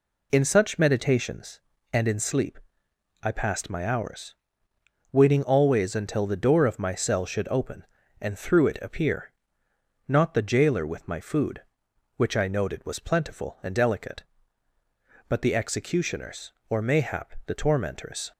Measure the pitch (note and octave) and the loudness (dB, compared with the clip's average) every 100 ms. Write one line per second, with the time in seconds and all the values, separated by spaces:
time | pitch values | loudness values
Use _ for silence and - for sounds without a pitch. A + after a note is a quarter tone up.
0 | _ _ _ C#3 C3+ G3+ G#3+ - D#3 B2+ | _ _ _ 2 4 4 2 2 2 4
1 | - B2 - A#1 - - _ _ _ A#2+ | 2 0 0 -12 -16 -20 _ _ _ 0
2 | A2+ G#2+ - C#3 - - _ _ _ _ | 2 0 0 0 -2 -6 _ _ _ _
3 | _ _ A2 - A2 F#2 - F2 F#2 B2 | _ _ -6 -2 -2 -2 -6 -6 -2 -2
4 | - - - _ _ _ _ _ _ _ | -4 -10 -18 _ _ _ _ _ _ _
5 | _ C3 C#3 C#3+ C3 C3+ C#3+ A#2+ F#2+ A2 | _ 6 6 6 4 4 4 4 0 -4
6 | G2+ A2 G2+ F#2+ A#2+ E3 C3 - F#2+ F#2 | -4 -2 -2 0 4 4 2 0 -6 -4
7 | - F#2+ F#2 - - C3 - - - _ | -2 -2 -2 -6 -2 -2 -4 -12 -18 _
8 | _ _ G#2 G2+ - F3 C3+ - - - | _ _ -8 -8 2 4 4 0 -10 -4
9 | D3 F2 - _ _ _ _ _ _ _ | -2 -2 -8 _ _ _ _ _ _ _
10 | - C#3+ D#3+ A#2+ G#2 A#2+ D3+ A2 D#2 E2 | 0 2 4 0 0 2 4 2 -4 -6
11 | - E2 - D#3 A2+ - _ _ _ _ | -8 -8 -2 -2 -2 -4 _ _ _ _
12 | _ - A#2+ A#2 F#2+ G2+ G2 - - - | _ -2 0 0 0 0 -2 -4 -8 -10
13 | - E3 D3 - C2+ - - F#2+ A#2+ G2+ | -2 -2 -2 -8 -10 -8 -4 0 2 0
14 | - - _ _ _ _ _ _ _ _ | -8 -16 _ _ _ _ _ _ _ _
15 | _ - _ A#2+ B2 F2+ - A2 - F3 | _ -20 _ -2 0 0 -2 -8 -2 -2
16 | - D2+ B1 - - _ _ A2 A2+ D3+ | -2 -8 -10 -16 -20 _ _ -2 2 0
17 | C3+ F2+ - - - - D3 D3 D#2+ - | 0 -6 -8 -12 -8 -2 0 0 -2 -8
18 | - - - | -12 -12 -12